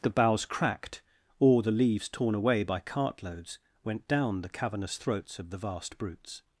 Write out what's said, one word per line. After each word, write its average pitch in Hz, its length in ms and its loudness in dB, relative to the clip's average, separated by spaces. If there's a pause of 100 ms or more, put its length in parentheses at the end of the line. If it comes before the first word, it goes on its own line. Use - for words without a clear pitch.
The 123 80 2
boughs 110 360 4
cracked, - 560 -4 (380)
or 127 220 8
the 110 100 2
leaves 110 380 2
torn 113 260 0
away 104 280 2
by 92 160 -2
cartloads 90 800 -6 (240)
went 110 240 -6
down 127 340 0
the 90 80 -8
cavernous 104 480 -6
throats - 420 -4
of 85 100 -12
the 92 80 -8
vast 92 400 -8
brutes. - 440 -10 (180)